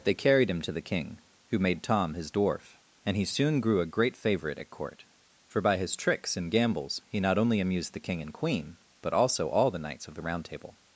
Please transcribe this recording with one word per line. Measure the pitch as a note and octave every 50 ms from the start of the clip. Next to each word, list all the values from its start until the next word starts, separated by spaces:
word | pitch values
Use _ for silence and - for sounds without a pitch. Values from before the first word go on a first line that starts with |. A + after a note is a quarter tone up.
| -
They | - F#2+
carried | - - C#3 C3+ C3+ B2+ F#2+
him | F2+ E2+ D#2
to | -
the | D#2 E2
king, | - - G#2 E2+ C#2+ C#2 D#2+ - _ _ _ _ _ _
who | - G2+
made | F#2+ F#2 F2+ E2 -
Tom | - A2+ G#2 F#2 D#2+ D#2+
his | F2 D#2+ D2+
dwarf, | - G2+ G2+ F#2+ D2+ - - - - - _ _ _ _ _
and | G#2 F#2
he | G#2 F#2+
soon | - - - C#3 D3+ D#3 C#3
grew | A2 A2 A2 F#2
a | E2+
great | E2 - G#2+ A#2 B2+ -
favourite | - - A2 G2+ E2+ D#2+ D2+ C#2+
at | - - _
court; | - - D#2 C#2 - - - _ _ _ _ _ _ _ _
for | _ - A2
by | F#2 G#2 G2
his | F#2 F#2+ E2+ -
tricks | - - F3+ E3+ - - - -
and | G2 E2+ E2+
gambols | F#2+ A2+ A#2 A#2 G2+ D#2+ C#2 C#2 - - _
he | _ - G#2
not | F#2+ F#2+ F#2
only | G2+ A2+ A#2+ A2+ G#2
amused | F#2 F#2 F2+ F2+ D#2+ - -
the | -
king | - - F2+ E2
and | D2+ D2+ -
queen, | - - E3 C#3 E2+ D2 - F2 - _ _ _ _ -
but | - D2+
also | F#2+ B2 C3+ - - F2 D2+
all | C#2+ G2+ B2+ C3
the | F2+
Knights | E2 D2+ D2+ C2+ - -
of | - D2+
the | E2 D#2
Round | E2 E2+ E2+ D#2+
Table. | - D2+ D2 - - - _ _ _ _